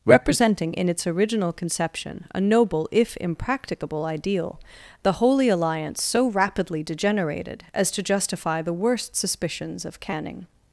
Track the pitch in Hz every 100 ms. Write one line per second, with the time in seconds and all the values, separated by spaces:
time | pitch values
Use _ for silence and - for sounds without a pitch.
0 | - 220 - 269 233 196 165 165 180 170
1 | 180 170 214 220 185 - 170 - 165 -
2 | - - 170 - 196 226 226 156 156 214
3 | 233 - 175 160 - 269 - - 160 156
4 | 160 156 190 196 165 - - - - -
5 | 196 180 240 269 254 180 165 160 156 -
6 | - 233 254 196 196 - 180 160 156 156
7 | 202 208 165 165 170 - - - 190 -
8 | 185 196 - 175 165 160 160 170 220 240
9 | - - 196 - 165 - 165 170 165 -
10 | - 156 160 180 180 _ _